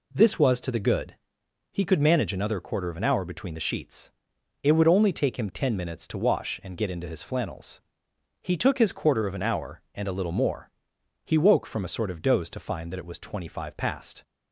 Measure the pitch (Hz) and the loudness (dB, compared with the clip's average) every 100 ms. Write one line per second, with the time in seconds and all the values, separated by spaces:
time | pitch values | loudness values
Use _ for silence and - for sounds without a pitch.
0 | _ 135 226 - 139 127 - 113 107 90 | _ 4 4 6 4 4 0 0 2 0
1 | 71 - _ _ _ _ _ - 185 175 | -2 -14 _ _ _ _ _ -4 0 4
2 | 147 165 98 92 101 101 - 104 90 82 | 4 4 2 -2 -2 -4 -2 -4 -2 -2
3 | 117 120 87 - 90 80 - 101 - - | 0 0 -2 -8 -8 -6 -4 -6 -6 -10
4 | - _ _ _ _ _ 143 160 160 190 | -10 _ _ _ _ _ 2 4 6 6
5 | 214 - 135 - 104 - 135 101 87 82 | 4 2 -2 0 -6 -2 -2 0 -4 -6
6 | - 101 120 101 - - 95 90 101 87 | -8 -2 0 0 -2 -10 -10 -4 -2 -2
7 | 82 80 - 127 98 50 - - _ _ | -6 -8 -6 -4 -4 -8 -14 -14 _ _
8 | _ _ _ _ - 180 269 262 214 - | _ _ _ _ -4 2 2 4 2 4
9 | 156 120 104 90 104 95 69 78 _ - | 2 2 0 -2 -2 -2 -4 -12 _ -6
10 | 98 92 87 90 123 - - _ _ _ | -4 -2 -2 0 0 -2 -12 _ _ _
11 | _ _ - 156 170 156 - 110 92 - | _ _ 0 4 4 4 0 -4 -4 -2
12 | 101 85 131 117 82 101 - 85 85 90 | -4 -2 2 2 0 -8 -6 -6 -4 -8
13 | 85 85 - 98 85 - 78 - 123 76 | -8 -10 -8 -8 -6 -8 -8 -6 -6 -4
14 | - - _ _ _ | -10 -10 _ _ _